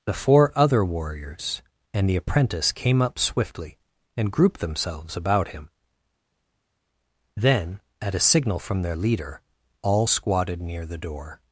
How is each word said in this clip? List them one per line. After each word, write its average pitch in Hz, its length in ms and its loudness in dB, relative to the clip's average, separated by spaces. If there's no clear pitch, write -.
The 98 80 -2
four 143 420 6
other 139 280 4
warriors 78 760 -6
and 98 160 2
the 92 60 2
apprentice 92 560 0
came 127 320 0
up - 160 -4
swiftly - 580 -4
and 104 140 0
grouped 185 280 4
themselves 80 560 -6
about 95 340 0
him. 78 200 -14
Then, 101 440 0
at 98 140 -4
a 87 40 0
signal 113 400 2
from 95 220 -2
their 85 160 -2
leader, 98 440 -2
all 104 260 2
squatted 90 560 0
near 85 240 -6
the 82 120 -8
door. 78 420 -10